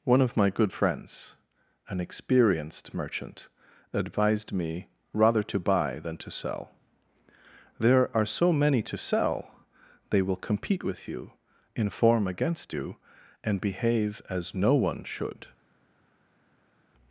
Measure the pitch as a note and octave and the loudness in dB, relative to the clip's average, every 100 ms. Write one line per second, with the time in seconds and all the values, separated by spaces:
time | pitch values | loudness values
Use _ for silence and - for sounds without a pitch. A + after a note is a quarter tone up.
0 | - C3 B2+ - G2 F#2+ G#2 - F#2+ C#2+ | 4 4 4 2 0 2 0 2 0 0
1 | - - - - _ _ _ _ - F#2 | -10 -12 -12 -18 _ _ _ _ -8 -6
2 | F2+ - - B2+ A2+ D#2+ D#2 - - F2+ | -4 -8 2 4 4 2 -4 -12 -10 -8
3 | D2+ - - - - _ _ _ _ G#2 | -6 -8 -10 -14 -20 _ _ _ _ -6
4 | F#2 - G#2+ G#2+ - F#2+ E2 E2 - _ | -4 2 2 2 -2 -4 -2 -6 -10 _
5 | _ G#2+ A2 A#2 G#2 G2 F2+ F#2+ D2 C2 | _ 2 4 4 -2 -2 2 2 0 -4
6 | E2+ E2 - - - G1+ - _ _ _ | -8 -10 -8 -8 -6 -8 -12 _ _ _
7 | _ _ _ _ - - _ _ A2+ B2+ | _ _ _ _ -20 -20 _ _ 4 4
8 | B2+ A2 G#2+ - F3 D3+ D3 C3 - G2 | 4 0 0 0 2 4 2 2 -2 -4
9 | - G#3+ A#2 A#1+ - - _ _ - _ | -2 0 0 -2 -8 -20 _ _ -20 _
10 | _ G2+ F#2+ F#2 - G#2+ - G3 F#2 F2+ | _ 2 2 -2 -2 -4 0 -2 -2 -6
11 | - C2+ D2+ _ _ _ _ - G#2 - | -10 -10 -10 _ _ _ _ -4 -4 4
12 | A#2 A#2 F#2+ F2+ C#3+ E3+ - D2+ D2+ - | 4 6 0 -2 -2 -2 -6 -6 -6 -10
13 | _ - - _ A#2 G2 G#2 F#2+ A#2 A#2 | _ -20 -20 _ -2 0 -2 0 0 2
14 | G#2+ G#2 - F#2 E2+ F#2 G#2 C#3+ F#2 C#2+ | 0 -4 -6 -6 -4 0 2 4 2 -2
15 | - - D#2 - - _ _ _ _ _ | -10 -8 -8 -8 -20 _ _ _ _ _
16 | _ _ _ _ _ _ _ _ _ _ | _ _ _ _ _ _ _ _ _ _
17 | _ | _